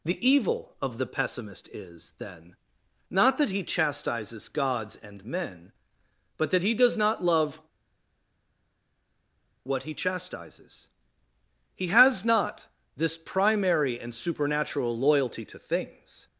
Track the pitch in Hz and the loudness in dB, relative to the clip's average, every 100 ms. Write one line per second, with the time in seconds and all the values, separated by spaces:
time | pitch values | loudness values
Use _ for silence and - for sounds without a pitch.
0 | 151 180 247 277 190 101 - _ 135 117 | -4 0 4 4 4 -2 -4 _ -4 -2
1 | 127 - 131 - 107 92 - 110 92 85 | -4 0 0 -2 -4 -10 -10 -12 -10 -10
2 | - _ 107 87 85 92 _ _ _ _ | -12 _ -12 -10 -18 -20 _ _ _ _
3 | _ 180 233 262 269 190 - - 156 139 | _ 2 2 4 0 0 -2 0 0 0
4 | 143 117 107 113 - 151 139 123 107 - | -2 -2 -4 -6 -6 -2 0 0 -4 -10
5 | 104 101 110 175 143 87 90 _ _ _ | -12 -14 -8 -6 -6 -10 -18 _ _ _
6 | _ _ _ - 156 180 196 233 247 190 | _ _ _ -4 0 2 0 4 4 4
7 | 214 226 175 160 151 - _ _ _ _ | 0 2 2 2 2 -4 _ _ _ _
8 | _ _ _ _ _ _ _ _ _ _ | _ _ _ _ _ _ _ _ _ _
9 | _ _ _ _ _ _ 131 135 139 156 | _ _ _ _ _ _ -4 -4 -2 -4
10 | 185 185 - 95 85 - 95 - - _ | -2 -2 -6 -8 -10 -16 -14 -14 -14 _
11 | _ _ _ _ _ _ _ - 180 214 | _ _ _ _ _ _ _ -6 2 6
12 | 262 208 214 226 247 - - _ _ - | 6 4 2 2 2 -6 -20 _ _ -2
13 | 156 - - 190 202 214 190 165 139 120 | -2 -2 -4 2 2 4 2 2 2 -2
14 | 120 113 180 156 147 147 151 147 120 117 | -4 -2 -2 0 0 0 -2 -2 -2 2
15 | 135 147 127 - 110 - - 175 160 - | 4 4 2 -4 -10 -12 -2 -2 -2 -14
16 | - - - | -16 -16 -16